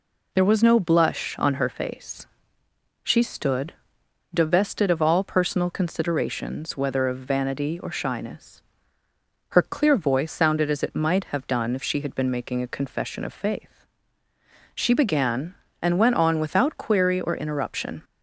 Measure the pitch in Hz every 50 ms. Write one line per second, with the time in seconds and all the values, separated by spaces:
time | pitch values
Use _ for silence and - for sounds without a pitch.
0 | _ _ _ _ _ _ _ 185 190 190 220 202 226 233 233 233 170 - 165 170
1 | 165 160 147 - - - - - - 143 135 135 131 127 - - - - - -
2 | - - - - - _ _ _ _ _ _ _ _ _ _ _ _ _ _ _
3 | _ - - 233 240 - - - - 139 131 127 143 165 - _ _ _ _ _
4 | _ _ _ _ _ _ - 170 160 156 170 185 208 - - - 208 185 170 156
5 | 160 156 165 185 196 - - 185 180 - - 180 175 180 - - 180 165 - -
6 | 156 170 170 151 123 - - - - 123 131 143 156 - - 143 139 135 127 135
7 | 131 127 127 131 131 - 135 135 135 135 135 135 143 147 165 170 - 175 - -
8 | - 135 123 117 117 113 156 156 - - - - _ _ _ _ _ _ _ _
9 | _ _ _ _ _ _ _ _ _ _ - 180 - _ - - - 302 285 202
10 | - 143 131 131 151 156 - - 165 156 156 156 156 143 147 143 - - - 160
11 | 151 156 175 190 - - - 139 - - 127 120 113 117 123 131 - - - 143
12 | 135 135 - - 131 127 127 123 123 - 127 123 127 123 - - 143 - - 120
13 | 117 - - - - - - - - 208 214 - - _ _ _ _ _ _ _
14 | _ _ _ _ _ _ _ _ _ _ _ - _ _ _ - - - 247 269
15 | 269 196 175 143 135 123 117 123 156 180 - _ _ _ _ _ - 175 175 180
16 | 214 247 240 - 165 165 160 156 156 156 - 190 240 311 - - - - 214 190
17 | 180 185 185 185 - - 170 - 151 151 151 147 120 - - - - - 151 156
18 | - _ _ _